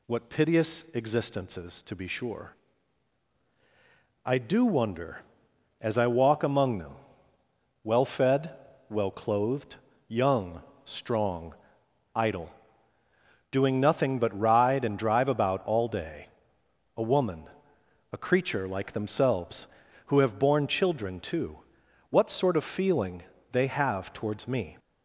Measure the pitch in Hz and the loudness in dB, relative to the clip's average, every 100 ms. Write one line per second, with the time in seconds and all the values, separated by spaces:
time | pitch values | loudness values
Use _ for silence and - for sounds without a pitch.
0 | - 117 - - 156 165 160 - - 120 | -4 -4 -4 0 4 4 2 -4 -6 -8
1 | 113 113 - 104 92 - 87 - - 92 | -2 -2 -2 -8 -10 -12 -12 -14 -12 -10
2 | 92 - 120 98 87 _ _ _ _ _ | -8 -6 -6 -8 -12 _ _ _ _ _
3 | _ _ _ _ _ _ _ _ _ _ | _ _ _ _ _ _ _ _ _ _
4 | _ _ - 127 113 214 247 151 110 85 | _ _ 0 0 2 2 4 2 0 -4
5 | 82 - - _ _ _ _ _ 113 110 | -12 -14 -20 _ _ _ _ _ -2 2
6 | 120 120 135 151 151 139 131 104 76 - | 2 4 4 4 2 2 2 0 -8 -16
7 | - _ _ _ _ _ _ _ 110 117 | -20 _ _ _ _ _ _ _ 2 2
8 | 131 - 131 139 160 - - - _ 107 | 2 2 4 4 0 -16 -20 -20 _ -2
9 | 98 - - 104 107 139 - - _ _ | -2 -4 -2 0 0 -2 -8 -20 _ _
10 | _ 113 135 127 90 80 - - - - | _ 0 2 2 -2 -12 -18 -20 -14 -12
11 | - 117 104 85 82 - _ _ _ _ | -4 -2 0 -4 -10 -16 _ _ _ _
12 | _ 113 113 95 76 - _ _ _ _ | _ -2 -2 -2 -10 -18 _ _ _ _
13 | _ _ _ _ _ 135 135 131 143 - | _ _ _ _ _ 2 2 4 2 4
14 | 139 131 113 98 110 117 127 135 120 101 | 0 0 -2 0 4 6 4 2 -2 -2
15 | 110 113 135 117 98 95 - 110 117 107 | 0 2 2 0 0 0 0 0 0 -4
16 | 80 85 - _ _ _ _ _ _ - | -8 -14 -20 _ _ _ _ _ _ -8
17 | 113 139 117 82 80 - _ _ _ _ | 0 2 0 -6 -16 -20 _ _ _ _
18 | _ - - 185 180 101 95 95 - 107 | _ -12 0 0 0 -4 -4 -6 -6 -8
19 | 104 - 135 95 85 - - - _ - | -6 2 2 2 -4 -14 -16 -20 _ -20
20 | - 143 135 101 139 147 139 - 185 151 | 0 4 4 2 2 2 0 0 0 0
21 | 98 90 - 170 92 78 _ _ _ _ | -6 -8 -6 -4 -4 -10 _ _ _ _
22 | _ 175 214 - 185 165 - - 190 156 | _ 2 2 0 2 2 -2 -2 0 0
23 | 92 90 - _ _ 123 135 143 139 98 | -2 -8 -18 _ _ 0 0 0 0 -2
24 | 92 - 110 104 - 127 80 - _ _ | -6 -6 -6 -6 -4 -4 -6 -12 _ _